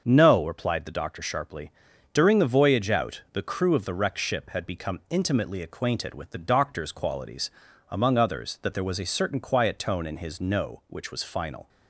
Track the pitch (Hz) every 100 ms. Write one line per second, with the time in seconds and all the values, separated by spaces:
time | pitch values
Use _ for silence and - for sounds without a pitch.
0 | 123 135 160 107 78 85 92 82 78 82
1 | 80 - - 82 76 78 73 _ _ _
2 | _ - 175 214 139 127 143 127 98 98
3 | 60 - _ - - - 180 147 101 90
4 | 101 - - 90 - 92 85 90 - 92
5 | _ 175 180 131 92 95 82 - 123 120
6 | - 71 71 92 82 127 139 - 76 -
7 | 85 69 58 60 - - - - _ 98
8 | 123 120 113 64 57 - 101 95 95 92
9 | 92 - 190 139 - 131 113 - - 92
10 | 80 76 82 80 92 101 71 57 _ 87
11 | - - - 92 82 65 - _